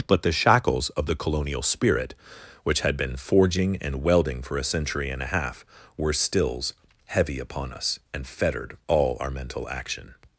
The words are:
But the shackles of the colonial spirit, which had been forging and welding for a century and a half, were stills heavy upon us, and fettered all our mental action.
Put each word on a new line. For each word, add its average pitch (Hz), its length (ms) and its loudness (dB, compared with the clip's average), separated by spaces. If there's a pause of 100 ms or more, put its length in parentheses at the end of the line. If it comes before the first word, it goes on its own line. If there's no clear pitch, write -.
But 95 160 4
the 90 80 4
shackles 80 600 4
of 76 140 -4
the 80 100 -2
colonial 73 460 -2
spirit, 64 540 0 (480)
which - 180 0
had 73 160 0
been 67 180 -4
forging 95 640 4
and 69 260 -4
welding 76 380 4
for 69 160 -6
a 69 60 -2
century 73 460 -2
and 65 120 -6
a 65 60 -4
half, 69 380 -4 (320)
were 78 160 0
stills 62 600 0 (320)
heavy 76 340 0
upon 65 340 -8
us, - 260 -4 (140)
and 67 120 -8
fettered 65 520 -4 (100)
all 69 300 2
our 67 120 -4
mental 64 380 -8
action. - 460 -10 (240)